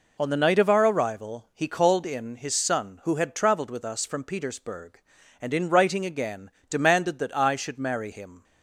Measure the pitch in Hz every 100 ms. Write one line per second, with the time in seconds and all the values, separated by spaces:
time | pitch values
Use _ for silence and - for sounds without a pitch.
0 | _ - 143 143 151 190 202 208 220 190
1 | 113 110 107 117 _ _ 156 - 170 185
2 | 170 127 113 120 143 - - 160 101 92
3 | 165 151 160 - 214 196 123 120 113 113
4 | - 143 131 190 139 - - 90 85 _
5 | _ _ _ _ 123 156 175 175 190 196
6 | 185 143 113 98 98 _ _ 147 156 175
7 | 180 139 131 143 135 139 - 131 131 123
8 | 107 98 95 90 _ _